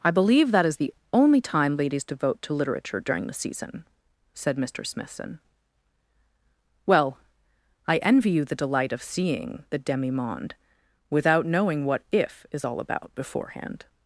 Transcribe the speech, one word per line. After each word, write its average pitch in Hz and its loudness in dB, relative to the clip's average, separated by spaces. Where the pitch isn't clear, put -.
'I 170 4
believe 226 4
that 185 4
is 156 0
the - -4
only 285 6
time 147 0
ladies 143 -2
devote - -2
to 156 -6
literature 135 -4
during - -4
the 156 -10
season,' - -10
said 139 -4
Mister - -6
Smithson. - -12
'Well, 151 4
I 165 2
envy 233 4
you 156 2
the 143 -6
delight 135 -2
of 120 -6
seeing - -4
the 147 -4
Demi 135 -4
monde 123 -6
without 160 4
knowing 165 0
what 139 -2
if - -2
is 147 -6
all 120 -4
about - -8
beforehand.' - -10